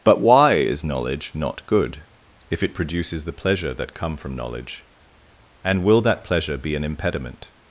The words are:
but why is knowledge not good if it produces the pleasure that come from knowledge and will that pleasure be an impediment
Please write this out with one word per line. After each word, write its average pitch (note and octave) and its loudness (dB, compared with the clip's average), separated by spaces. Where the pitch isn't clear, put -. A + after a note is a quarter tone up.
but G2+ 6
why B2+ 6
is C#2 0
knowledge C#2 -4
not D2+ -6
good F2+ 0
if - -2
it F#2+ -2
produces E2 -4
the D#2+ -6
pleasure F2+ -2
that C2 -8
come D#2+ -6
from C#2 -10
knowledge A#1+ -10
and F#2+ 0
will A2 6
that A2 0
pleasure D#2+ -2
be D2 -4
an D2 -2
impediment D2+ -6